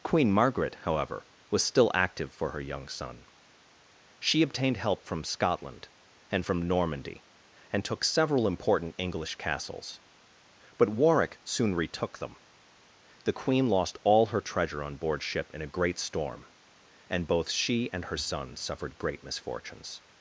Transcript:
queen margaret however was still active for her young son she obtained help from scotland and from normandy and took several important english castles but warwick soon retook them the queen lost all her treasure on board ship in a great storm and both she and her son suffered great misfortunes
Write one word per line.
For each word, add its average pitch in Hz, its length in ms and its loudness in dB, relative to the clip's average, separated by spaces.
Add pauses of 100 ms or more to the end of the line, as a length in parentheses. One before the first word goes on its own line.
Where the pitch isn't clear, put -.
queen 143 280 4
margaret 101 500 2
however 73 440 -2 (240)
was 101 140 2
still - 300 4
active 90 400 -2
for 73 180 -4
her 73 100 -8
young 69 260 -8
son 60 380 -12 (960)
she - 220 2
obtained 131 360 0
help 98 280 0
from 80 180 -4
scotland 76 640 -4 (420)
and 92 140 -2
from 87 240 0
normandy 85 580 0 (460)
and 101 120 0
took - 200 -4
several 147 440 2
important 85 500 0
english 82 380 -4
castles - 640 -6 (760)
but 110 120 6
warwick 120 540 4
soon 107 320 0
retook - 440 -2
them - 180 -8 (880)
the 107 80 0
queen 131 360 2
lost 95 360 2
all 107 240 8
her 104 120 0
treasure 80 440 -2
on 71 140 -8
board 78 260 -2
ship - 280 -4
in 76 100 -10
a 73 120 -10
great 90 240 0
storm 65 480 -6 (640)
and 87 160 -2
both 85 240 2
she 120 400 -2
and 90 140 -6
her 82 140 -6
son 67 360 -6
suffered 73 440 -8
great 73 260 -6
misfortunes - 760 -10 (180)